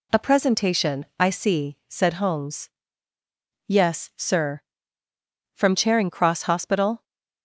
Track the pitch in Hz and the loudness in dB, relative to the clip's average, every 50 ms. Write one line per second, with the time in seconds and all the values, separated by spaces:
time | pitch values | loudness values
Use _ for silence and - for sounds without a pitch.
0 | _ _ - 214 - - 277 277 - 269 226 - - 185 175 - - 156 139 135 | _ _ 0 0 2 2 2 2 4 2 0 2 0 0 -2 0 -2 -2 -2 -4
1 | 147 _ _ - 180 190 190 - - 220 180 151 143 143 143 _ _ _ - - | -8 _ _ 0 0 0 0 -2 -2 0 0 0 -2 -6 -10 _ _ _ -4 0
2 | 190 175 170 180 202 190 165 147 143 143 - - - _ _ _ _ _ _ _ | 0 0 0 0 -2 -2 -2 -2 -6 -8 -10 -12 -16 _ _ _ _ _ _ _
3 | _ _ _ _ _ _ _ _ _ _ _ _ _ - 190 202 180 170 165 - | _ _ _ _ _ _ _ _ _ _ _ _ _ 0 2 2 2 2 0 -6
4 | - - _ - - - 190 170 156 143 143 147 _ _ _ _ _ _ _ _ | -12 -16 _ -10 -4 -2 -2 0 -2 -2 -6 -10 _ _ _ _ _ _ _ _
5 | _ _ _ _ _ _ _ _ _ _ _ - - 190 190 - - 220 226 226 | _ _ _ _ _ _ _ _ _ _ _ 0 2 2 2 2 2 2 2 2
6 | 202 175 - - 180 165 170 - - - 170 175 - _ 202 185 196 208 233 226 | 0 -2 0 0 0 0 2 0 -2 -2 -2 -2 -2 _ 0 0 0 -2 -2 -6
7 | _ _ _ _ _ _ _ _ | _ _ _ _ _ _ _ _